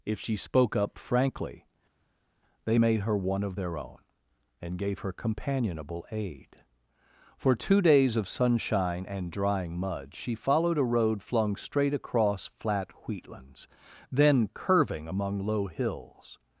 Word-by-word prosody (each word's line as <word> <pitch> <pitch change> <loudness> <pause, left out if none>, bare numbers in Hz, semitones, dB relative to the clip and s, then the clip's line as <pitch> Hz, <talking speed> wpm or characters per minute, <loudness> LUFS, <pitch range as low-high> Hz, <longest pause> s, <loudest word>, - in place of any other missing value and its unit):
If 110 0 -3
she 110 - -2
spoke 125 +3 +2
up 100 0 0
frankly, 130 +2 -2 1.0
they 115 +1 +2
made 115 -2 +4
her 105 +1 0
one 95 +1 -1
of 100 -2 -5
their 90 -4 -4
own, 75 - -10 0.6
and 85 +1 -6
gave 100 0 -3
her 95 - -5
companionable 105 - -3
aid. 100 -11 -7 0.8
For 130 -1 +3
two 195 - +3
days 140 - +6
of 105 -4 0
sunshine 100 -7 0
and 95 -3 -5
drying 95 -3 -1
mud 90 -7 -5
she 120 - -4
followed 160 +8 +2
a 145 - +4
road 115 -4 +1
flung 110 -3 0
straight 140 +6 0
across 110 -7 0
flat 100 -3 -2 0.2
wheatlands, 65 0 -10 0.5
then 135 -5 +5
curving 80 +1 +1
among 100 +3 -2
low 100 0 -1
hills. 85 - -6
105 Hz, 140 wpm, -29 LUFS, 95-120 Hz, 1.0 s, days